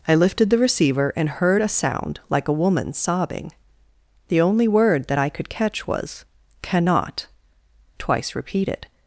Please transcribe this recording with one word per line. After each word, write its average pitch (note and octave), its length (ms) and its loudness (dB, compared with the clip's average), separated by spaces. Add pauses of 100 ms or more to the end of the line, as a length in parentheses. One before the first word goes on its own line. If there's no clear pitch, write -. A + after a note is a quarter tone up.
I D#3+ 80 4
lifted F#3+ 340 4
the A3+ 80 4
receiver C#3 580 2
and D#3 140 0
heard F#3 320 2
a G#3+ 80 -2
sound - 520 -4 (100)
like C#3 180 0
a D3 60 0
woman E3 400 0
sobbing. - 580 -4 (760)
The E3 120 2
only A3 280 2
word G#3 400 2
that C#3+ 120 0
I C#3+ 120 0
could - 200 -10
catch - 380 -4
was" - 360 -6 (380)
Cannot" E3+ 640 0 (720)
twice - 380 -4
repeated. - 520 -4 (200)